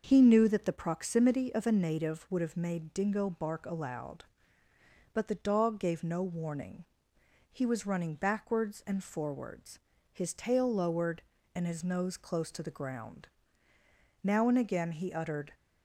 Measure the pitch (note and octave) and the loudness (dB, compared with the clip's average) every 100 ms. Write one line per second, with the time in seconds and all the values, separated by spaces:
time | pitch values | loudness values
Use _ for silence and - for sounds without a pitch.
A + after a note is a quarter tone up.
0 | - C4+ B3 A3+ A3 G3+ - - E3+ D#3+ | 6 10 10 10 8 4 0 -2 -4 -4
1 | - A#3 B3 B3+ B3+ A3 A3+ G#3+ E3+ D#3 | 0 4 4 2 -2 -2 2 2 2 0
2 | D#3+ D#3+ - F3+ E3 E3+ E3+ E3+ D#3+ - | -2 -4 -6 -4 -2 -4 -4 -6 -6 -4
3 | G3+ G3+ G3+ E3+ D#3 D#3+ - E3 C#3 A#2+ | -2 0 -4 -4 -6 -6 -8 -8 -6 -8
4 | A#2+ - - _ _ _ _ _ _ - | -10 -16 -20 _ _ _ _ _ _ -20
5 | _ A3+ G#3+ G3+ G#3 G#3 A3+ G#3+ F3+ E3 | _ -4 -2 -4 0 2 2 0 -2 -2
6 | E3 E3+ F#3 E3+ D#3+ D3 - - - _ | -2 -2 -4 -4 -6 -6 -10 -16 -20 _
7 | _ _ _ _ _ - B3 A#3 G3 F#3+ | _ _ _ _ _ -4 0 0 -2 -2
8 | E3+ D3+ G3 G#3+ - A3+ A3 - - G3 | -4 -2 -2 -2 -2 -2 -2 -6 -6 -6
9 | - - D3+ C#3 B2 - - - _ _ | -6 -6 -6 -6 -10 -14 -20 -20 _ _
10 | _ - F3 - A3+ B3+ B3+ G#3 F3 E3 | _ -8 -6 -6 0 2 2 2 0 0
11 | E3+ E3 _ _ _ F3+ F3 E3 F3 F3+ | -2 -4 _ _ _ -6 -4 -4 -2 -2
12 | F3+ - - E3+ D#3+ - D#3 - C3+ B2+ | -2 -6 -4 -4 -4 -8 -10 -8 -8 -8
13 | A2 - - _ _ _ _ _ _ _ | -12 -16 -20 _ _ _ _ _ _ _
14 | _ _ F#3+ G#3+ A#3 B3 A3 F3+ E3+ D#3 | _ _ 0 2 4 2 2 -2 -2 -4
15 | F#3 D#3+ E3 D3 C#3+ - _ _ | -6 -6 -4 -6 -8 -18 _ _